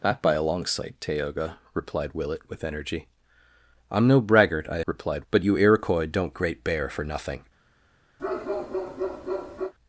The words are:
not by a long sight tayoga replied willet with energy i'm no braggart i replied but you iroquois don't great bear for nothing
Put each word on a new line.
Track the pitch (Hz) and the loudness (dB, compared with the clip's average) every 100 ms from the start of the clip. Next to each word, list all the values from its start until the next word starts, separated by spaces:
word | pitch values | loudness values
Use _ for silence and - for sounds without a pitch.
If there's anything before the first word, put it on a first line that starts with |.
not | 98 - | 0 2
by | 82 | 0
a | 76 | 2
long | 78 87 | 0 -2
sight | - - - - | -4 -6 -8 -10
tayoga | - 76 73 78 80 - _ | -6 -4 -4 -4 -6 -8 _
replied | - - 82 73 | -6 -4 -4 -4
willet | 80 73 78 _ | -4 -4 -6 _
with | 78 | -8
energy | 80 76 73 82 - _ _ _ _ _ _ _ _ | -6 -6 -6 -8 -10 _ _ _ _ _ _ _ _
i'm | 104 123 | 2 6
no | 135 | 6
braggart | 104 110 98 80 78 | 8 6 6 2 -4
i | 85 82 | -4 -4
replied | 80 - 76 - | -4 -4 -6 0
but | 104 | 2
you | 95 90 | 4 4
iroquois | 104 107 - 85 80 | 6 6 4 0 2
don't | 95 87 | 0 -2
great | - 87 82 | -2 -4 -2
bear | - 80 69 | -4 -2 -2
for | - | -4
nothing | 76 76 - 67 _ _ _ _ _ _ _ _ 381 - - - - 185 180 - 185 - - 190 - - 370 _ | -6 -6 -6 -10 _ _ _ _ _ _ _ _ -8 -6 -6 -6 -4 -6 -6 -6 -6 -6 -6 -6 -6 -10 -10 _